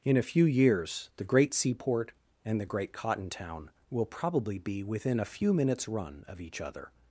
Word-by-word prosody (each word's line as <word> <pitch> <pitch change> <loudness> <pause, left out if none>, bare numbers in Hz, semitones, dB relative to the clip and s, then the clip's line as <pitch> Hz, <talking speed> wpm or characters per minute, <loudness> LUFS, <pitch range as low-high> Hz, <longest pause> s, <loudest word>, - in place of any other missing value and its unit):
In 135 -1 +4
a 125 - +4
few 170 0 +5
years 130 - +3
the - - -6
great 130 +8 +5
seaport 120 -2 0 0.3
and 110 -1 -1
the 100 - -5
great 100 0 -4
cotton 105 -4 -4
town 80 -4 -10 0.2
will 115 -4 -1
probably 135 - -2
be 100 +2 -6
within 110 +4 -2
a 105 - -1
few 205 - 0
minutes' 135 -7 +1
run 90 -10 -7
of 95 -2 -14
each 85 -1 -10
other. - - -10
110 Hz, 195 wpm, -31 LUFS, 100-130 Hz, 0.3 s, few